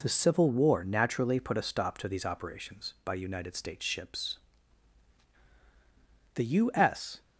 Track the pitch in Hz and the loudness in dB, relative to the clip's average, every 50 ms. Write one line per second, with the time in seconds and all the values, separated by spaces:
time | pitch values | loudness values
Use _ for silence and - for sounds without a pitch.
0 | - 127 - - - 175 156 - 170 147 117 123 143 156 127 85 87 95 101 107 | -2 -2 -2 2 2 4 6 6 4 4 4 4 4 4 4 2 0 -2 2 2
1 | 113 120 - - 127 120 127 127 - - 117 107 - - - 117 95 92 - - | 2 2 2 -2 0 0 0 0 0 -2 -2 -2 -2 -2 -2 -2 -2 -2 -4 -6
2 | - 98 98 92 - 90 85 - - - - - - - - 101 - - - _ | -6 -6 -4 -4 -4 -6 -6 -6 -8 -10 -10 -12 -14 -14 -14 -14 -14 -14 -16 _
3 | _ 92 92 92 92 92 95 90 87 90 - - - 98 80 - - - - - | _ -6 -6 -4 -4 -6 -6 -6 -8 -8 -10 -8 -8 -10 -10 -6 -6 -6 -6 -6
4 | 87 - - - - - - - _ _ _ _ _ _ _ _ _ _ _ _ | -8 -10 -10 -8 -8 -8 -8 -10 _ _ _ _ _ _ _ _ _ _ _ _
5 | _ _ _ _ _ _ _ _ _ _ _ _ _ - _ _ _ _ _ _ | _ _ _ _ _ _ _ _ _ _ _ _ _ -20 _ _ _ _ _ _
6 | _ _ _ _ _ _ _ - 120 113 147 202 226 247 - - 190 135 - - | _ _ _ _ _ _ _ -4 -2 2 2 2 2 2 4 4 4 4 4 -2
7 | - - - - _ _ _ | -12 -12 -14 -16 _ _ _